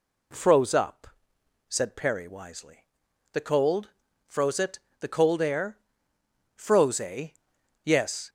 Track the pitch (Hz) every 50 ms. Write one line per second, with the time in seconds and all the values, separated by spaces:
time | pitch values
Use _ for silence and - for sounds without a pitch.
0 | _ _ _ _ _ _ - - - 180 165 139 127 - - 143 104 73 _ _
1 | - - _ _ _ _ _ _ _ _ _ _ _ _ - - 127 107 _ -
2 | - 139 113 92 87 87 95 98 92 87 80 - - 78 80 _ _ _ _ _
3 | _ _ _ _ _ _ _ 147 - - 151 143 135 151 175 202 208 - _ _
4 | _ _ _ _ _ _ - 147 143 143 135 - 190 185 - - _ _ _ _
5 | - 139 - - 160 156 170 160 165 151 139 151 185 208 214 _ _ _ _ _
6 | _ _ _ _ _ _ _ _ _ _ _ - - - 214 196 156 131 117 -
7 | 113 87 92 123 156 156 _ _ _ _ _ _ _ _ _ _ _ 151 156 135
8 | 113 - - - - -